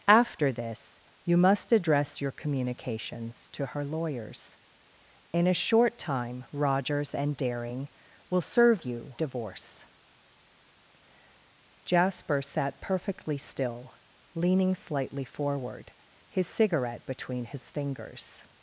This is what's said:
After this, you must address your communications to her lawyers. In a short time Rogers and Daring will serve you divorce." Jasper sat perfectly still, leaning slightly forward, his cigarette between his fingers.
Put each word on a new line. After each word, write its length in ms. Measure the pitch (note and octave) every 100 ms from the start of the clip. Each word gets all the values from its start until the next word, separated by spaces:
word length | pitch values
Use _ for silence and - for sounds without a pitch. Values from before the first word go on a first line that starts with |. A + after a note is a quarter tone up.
| -
After 440 | A3 B3 - C#3+
this, 500 | C3 A#2 A#2+ - - _ _
you 120 | - F3
must 340 | F3+ G#3 -
address 500 | A3 E3+ C#3+ D3 -
your 100 | C#3
communications 1160 | - D3+ C#3 B2 B2 - A2+ - A#2+ A#2 - -
to 140 | - C3+
her 180 | D3
lawyers. 720 | C#3+ D#3+ E3 C3 G#2+ - - - _ _ _ _ _ _ _
In 160 | E3+ F3
a 60 |
short 440 | F3 - A3+ A#3+ -
time 480 | - C3 A#2+ B2+ B2+
Rogers 640 | C#3+ C#3+ C3+ C3+ D3 D3
and 220 | - C#3+ C#3
Daring 500 | B2+ A#2+ A#2+ B2+ C#3+ - - - _
will 120 | F3+
serve 420 | - - A#3+ A3
you 320 | B2+ A#2+ C#3 -
divorce." 680 | D3 B2+ G#2+ F2+ - - - _ _ _ _ _ _ _ _ _ _ _ _ - - _ _ _ _ _
Jasper 560 | - F3 F#3 - - C#3+
sat 400 | - D#3+ C#3 -
perfectly 560 | - F#3 - - - C#3+
still, 560 | - - B2+ A#2+ C3 - _ _ _
leaning 400 | E3 F3 F#3 F#3
slightly 500 | F#3 - C#3+ C3+ C#3
forward, 680 | B2+ - C#3+ C#3+ B2 A2+ - _ _ - _
his 180 | - F3+
cigarette 580 | - G#3+ D3+ B2 A#2+ -
between 380 | C3+ - B2+
his 260 | A#2 C3 -
fingers. 720 | - C#3+ C3 A2 - - - - -